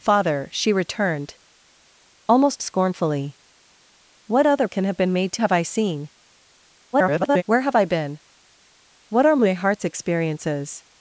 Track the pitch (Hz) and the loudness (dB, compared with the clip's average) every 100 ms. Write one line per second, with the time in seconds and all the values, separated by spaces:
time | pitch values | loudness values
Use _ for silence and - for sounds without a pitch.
0 | - 208 180 143 139 - 220 196 175 - | 4 2 2 -2 -6 -2 0 0 -2 -2
1 | 196 151 143 - _ _ _ _ _ _ | -2 -2 -8 -16 _ _ _ _ _ _
2 | _ _ - 247 285 - - - 185 180 | _ _ 2 4 4 0 -4 -2 -2 0
3 | 165 147 139 - _ _ _ _ _ _ | -2 -2 -6 -12 _ _ _ _ _ _
4 | _ _ - 240 294 285 226 - 196 196 | _ _ -2 2 2 2 0 -2 -4 0
5 | 185 180 185 - 220 175 165 - 214 147 | 0 0 -2 -2 0 0 0 -2 -2 -4
6 | 151 _ _ _ _ _ _ _ _ 269 | -10 _ _ _ _ _ _ _ _ 0
7 | 269 - 294 285 - 233 269 247 185 170 | 2 0 2 0 2 0 2 0 2 -2
8 | 147 151 _ _ _ _ _ _ _ _ | -4 -10 _ _ _ _ _ _ _ _
9 | _ 220 294 294 214 180 196 208 170 - | _ 2 4 4 2 2 -2 -2 -4 -6
10 | - 170 165 151 160 143 143 - _ _ | -4 -2 -2 -4 -4 -4 -6 -12 _ _